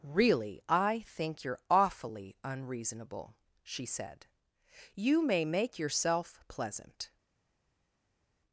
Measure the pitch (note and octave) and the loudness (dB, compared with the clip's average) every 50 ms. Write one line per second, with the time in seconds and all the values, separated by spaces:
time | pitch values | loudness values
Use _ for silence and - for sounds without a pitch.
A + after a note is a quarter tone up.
0 | - C#3 D3 F#3 A#3 A#3+ F3 A#2+ G#2+ G#2+ F#2 - _ - D#3 F3+ G3 G#3 A3+ A#3 | -14 0 2 4 6 6 6 4 2 -6 -10 -12 _ 2 2 4 4 2 0 -2
1 | G#3+ - - - D#3+ D#3+ D#3 - - C3+ B2 - _ _ F3 F#3+ G3 F#3 - - | -6 -10 -6 -4 -4 -4 -4 -6 -6 -6 -6 -6 _ _ 6 6 6 4 2 -6
2 | - A#2 A2 G#2+ G2 F#2+ - _ - C3+ C3+ C3 C3+ B2+ C3 A#2 A2+ - A2+ A2+ | -10 -10 -8 -10 -12 -12 -14 _ -8 -8 -8 -6 -6 -6 -6 -6 -6 -8 -8 -8
3 | A2+ A2 - G2 E2+ - G#2+ _ _ _ _ _ _ - - - B2+ - - - | -12 -10 -10 -10 -10 -12 -18 _ _ _ _ _ _ -12 -10 -10 -8 -8 -6 -8
4 | G2+ E2 D#2 - - _ _ _ _ _ _ _ _ _ - - - - _ G3 | -8 -8 -12 -18 -20 _ _ _ _ _ _ _ _ _ -20 -20 -20 -18 _ -2
5 | G3+ B3+ D4 E4 E4 C4+ G3 E3+ D#3+ D#3 E3 F#3 A3+ B3 - - D#3 D3 - - | 2 4 4 4 4 4 2 2 2 2 0 0 0 -2 -4 -4 -4 -2 -2 0
6 | - E3 E3+ F3 E3+ - - - - _ - - B2 G#2 - - - - - _ | 0 0 0 0 -2 -6 -16 -20 -20 _ -8 -6 -6 -6 -8 -12 -16 -18 -16 _
7 | - - _ _ _ _ _ _ _ _ _ _ _ _ _ _ _ _ _ _ | -16 -16 _ _ _ _ _ _ _ _ _ _ _ _ _ _ _ _ _ _
8 | _ _ _ _ _ _ _ _ _ _ | _ _ _ _ _ _ _ _ _ _